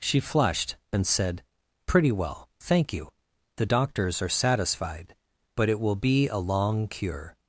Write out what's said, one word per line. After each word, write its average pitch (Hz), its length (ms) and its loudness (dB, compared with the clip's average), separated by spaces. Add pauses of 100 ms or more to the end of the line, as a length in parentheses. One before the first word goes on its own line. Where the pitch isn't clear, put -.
She - 180 0
flushed, - 560 0 (160)
and 98 140 2
said, 92 380 0 (420)
"Pretty 156 260 4
well, 87 380 -4 (100)
thank 175 320 0
you. - 180 -8 (480)
The 113 80 0
doctors 107 580 0
are 92 80 -2
satisfied, 87 840 -2 (420)
but 110 140 2
it 107 100 0
will 104 160 0
be 131 320 2
a 107 100 -4
long 101 500 0
cure." 80 480 -8 (120)